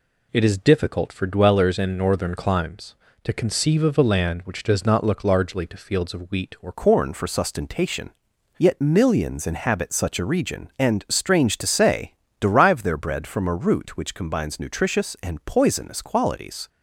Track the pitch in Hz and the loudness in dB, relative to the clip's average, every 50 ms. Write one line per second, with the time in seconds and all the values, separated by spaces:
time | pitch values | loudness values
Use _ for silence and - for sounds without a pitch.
0 | _ _ _ _ _ _ - 120 110 107 101 95 _ 147 151 - - - - 90 | _ _ _ _ _ _ 0 2 4 4 2 4 _ 4 6 6 4 -4 -2 -4
1 | 82 - - - 98 95 92 101 101 101 101 98 90 92 87 - 95 92 95 92 | -6 -6 -4 -6 -6 -4 2 4 6 6 6 6 4 2 2 0 -2 -4 -2 0
2 | 95 95 98 85 92 87 87 - - 101 95 90 82 78 85 - - - _ _ | 0 0 0 0 -2 -6 -6 -4 -2 0 0 0 -2 -4 -10 -14 -18 -20 _ _
3 | _ _ _ _ _ - - - 123 110 - - - 156 156 156 156 156 139 - | _ _ _ _ _ -6 -4 -4 -4 -4 -2 0 0 0 2 2 2 2 4 4
4 | 139 113 101 92 87 85 85 87 90 92 90 - - - 104 95 - 110 107 113 | 4 4 4 2 2 0 -2 -6 -8 -12 -12 -6 0 0 0 2 2 2 2 2
5 | - 107 95 - - 101 95 92 92 - - 92 87 - - - - - 98 92 | 2 0 -2 0 2 2 2 2 2 0 -4 -6 -6 -6 -10 -18 -8 -4 -2 -2
6 | 87 - - 87 90 90 98 95 90 _ - _ - 90 - - - 208 226 - | -2 -4 -8 -12 -8 -6 -4 -4 -4 _ -12 _ -14 -14 -12 0 2 4 4 4
7 | 69 67 - - - - - - 90 - - - 78 - - - 180 - - - | 2 -2 -4 -6 -6 -4 -2 -4 -4 -4 -4 -8 -8 -6 -4 -4 -4 -4 -4 -10
8 | - - _ _ _ _ _ _ _ _ _ _ 151 190 - _ 143 147 160 196 | -10 -14 _ _ _ _ _ _ _ _ _ _ 2 2 4 _ 0 4 6 6
9 | 254 269 214 123 82 65 65 73 - 87 82 - - 123 110 87 87 - - - | 6 6 4 2 0 -2 -4 -6 -6 -6 -6 -2 -2 -2 -2 -2 -2 -6 -2 -2
10 | - 87 - - 90 98 - 92 - - - - - - _ - 135 123 110 98 | -2 -2 -2 -4 -4 -2 -2 -2 -4 -4 -8 -12 -14 -16 _ 0 0 2 2 0
11 | - - - - - - 190 175 139 107 - _ - - - - 214 214 67 - | -2 -4 -6 -4 0 2 2 4 4 2 0 _ -4 -4 2 4 4 4 4 0
12 | - - _ _ _ _ _ _ 110 101 101 131 165 196 180 120 101 92 80 73 | -6 -12 _ _ _ _ _ _ 0 2 4 6 6 6 4 2 0 -4 -4 -2
13 | - 71 69 69 - - - 110 92 87 85 87 127 208 175 78 - - - - | -4 -6 -6 -6 -8 -6 -4 -2 -2 -2 -2 -2 0 0 0 0 -2 -8 -10 -8
14 | 80 - - - - 80 90 82 78 78 - - 73 69 - - 185 185 - 202 | -8 -8 -6 -8 -6 -4 -4 -4 -4 -6 -8 -8 -10 -10 -4 -4 -4 -2 -2 -4
15 | 196 - - _ - 87 82 73 _ - - 240 277 220 - - 62 - - - | -4 -4 -12 _ -8 -8 -8 -8 _ -4 0 2 2 2 0 -2 -8 -10 -12 -14
16 | - - - 233 254 - 65 - - - - - - _ _ _ | -12 -4 -4 -2 -2 -2 -4 -6 -10 -14 -14 -14 -14 _ _ _